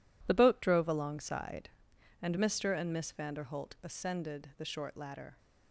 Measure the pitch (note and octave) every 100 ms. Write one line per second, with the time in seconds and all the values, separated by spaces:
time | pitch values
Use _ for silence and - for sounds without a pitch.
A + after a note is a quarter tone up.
0 | _ - - F#3+ B3 - - F3 D#3+ D#3
1 | D3 D3 - - - - - - - -
2 | - - F3 E3+ G#3+ - G3 F3 E3+ D#3+
3 | D#3+ - D3 D3 C3 C#3+ C#3 - E3+ -
4 | F#3 F3+ D#3 D3 C#3+ - D#3 - C#3+ D3
5 | C#3+ C#3 C3 B2+ _ _ _